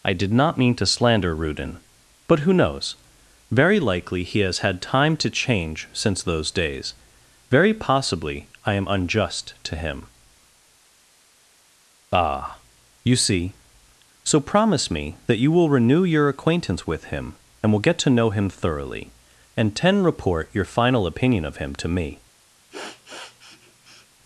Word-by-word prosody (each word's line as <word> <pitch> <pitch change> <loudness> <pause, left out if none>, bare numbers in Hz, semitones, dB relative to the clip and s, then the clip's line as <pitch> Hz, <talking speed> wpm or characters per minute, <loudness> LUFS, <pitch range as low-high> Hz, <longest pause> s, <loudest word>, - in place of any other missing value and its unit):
I 95 - +1
did 100 +3 -3
not 145 +7 +3
mean 125 -2 +3
to 100 - -2
slander 100 -6 +3
Rudin; 80 -2 -7 0.5
but 170 -1 +4
who 190 +6 +3
knows! 155 - +1 0.6
very 175 +11 +5
likely 90 - -2
he 90 +5 -3
has 95 -4 0
had 95 -4 -1
time 145 +4 +2
to - - 0
change 80 - -2
since 95 -2 -1
those 80 -4 -2
days 65 -2 -4 0.6
very 175 +12 +6
possibly 130 - -2 0.2
I 105 - +1
am 100 -1 -2
unjust 95 -3 -2
to - - -6
him.' 80 -4 -8 2.0
'Ah! - - -1 0.4
you 125 +1 +4
see. 95 -7 +1 0.7
So 155 - +4
promise 205 - +2
me 80 -1 -6
that 120 - +3
you 135 +7 +3
will 170 -1 +4
renew 140 +5 +4
your 150 -5 +3
acquaintance 160 - -2
with - - -5
him, - - -9 0.2
and 110 - +2
will 105 - +3
get 165 +10 +2
to 150 - +2
know 115 -3 +4
him 100 -2 -1
thoroughly 75 -10 -7 0.4
and 105 -3 0
ten 185 - +3
report 95 - -1
your 100 -3 -2
final 120 +5 +2
opinion 105 +2 0
of 70 - -9
him 70 0 -8
to 85 - -6
me. 85 -4 -5
105 Hz, 145 wpm, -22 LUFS, 85-140 Hz, 2.0 s, very